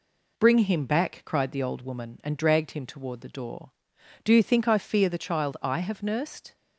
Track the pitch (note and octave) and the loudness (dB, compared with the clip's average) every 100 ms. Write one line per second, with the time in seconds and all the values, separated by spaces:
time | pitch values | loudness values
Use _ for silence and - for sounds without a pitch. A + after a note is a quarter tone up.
0 | _ _ _ _ A#3 A#3 G3 E3 B2+ D3+ | _ _ _ _ 4 6 4 0 2 0
1 | F#3 - - D3+ C3+ C3+ B2+ B2+ B2 B2 | 0 -6 -4 -2 -2 -2 -4 -6 -8 -10
2 | A#2 B2 D3+ D3 D#3+ D#3 D#3 D3+ B2+ C#3 | -10 -10 -8 0 2 2 0 -10 -10 -10
3 | C3 B2 B2+ - A#2+ A#2+ - _ _ _ | -10 -10 -12 -10 -10 -10 -14 _ _ _
4 | - - - A#3 - A#3+ A3+ G#3+ - G#3+ | -20 -8 4 4 6 2 2 0 0 0
5 | F#3+ E3+ - E3 D3 C3+ C3+ C#3 F3+ G#3+ | 0 -2 -4 -2 -2 -4 -4 -4 -4 -6
6 | G#3 A3 D4 - - _ _ | -4 -4 -6 -12 -20 _ _